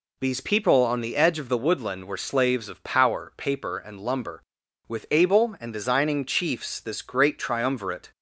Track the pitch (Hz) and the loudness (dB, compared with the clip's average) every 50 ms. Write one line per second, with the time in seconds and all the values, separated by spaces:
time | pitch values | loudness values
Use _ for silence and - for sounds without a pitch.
0 | _ _ _ _ 135 131 127 - - - 202 214 208 185 151 127 123 117 120 120 | _ _ _ _ -2 -2 -2 -4 -2 0 0 2 4 4 6 6 6 4 2 -2
1 | 117 117 117 139 156 175 160 156 139 117 127 117 120 156 175 147 120 104 92 95 | -2 -4 0 2 2 2 2 -2 -2 -2 -2 0 2 0 0 0 -2 -6 -6 -6
2 | 92 95 98 92 - - - 135 127 127 127 120 107 101 90 _ _ - - 131 | -6 -8 -8 -6 -6 -2 2 2 4 4 2 0 -2 -8 -14 _ _ 0 4 4
3 | 131 123 107 85 82 - _ - - 139 139 135 - 92 90 95 - 104 104 98 | 4 4 2 -2 -8 -12 _ -6 -4 -4 -4 -2 -4 -6 -6 -6 -8 -12 -12 -6
4 | 98 117 131 135 113 - 82 80 _ _ _ _ _ _ _ _ _ - 117 110 | -4 -4 -4 -2 -4 -8 -12 -12 _ _ _ _ _ _ _ _ _ -8 -8 -8
5 | - _ 139 156 180 175 196 214 226 233 208 - 120 117 107 107 98 123 123 135 | -2 _ 4 4 4 6 6 4 4 2 -4 -10 -10 -8 -8 -4 -2 0 2 2
6 | 147 156 147 143 135 - - - 185 165 127 110 - - - - _ 113 104 - | 2 2 0 -2 -2 -2 -2 -2 -2 -2 -4 -4 -6 -10 -10 -8 _ -8 -8 -8
7 | - - - 127 139 151 147 - - - 123 117 120 131 135 117 101 92 90 90 | -10 -4 2 2 2 2 2 -2 -4 -4 -2 0 0 0 -2 -2 -4 -6 -6 -8
8 | - - _ _ | -10 -20 _ _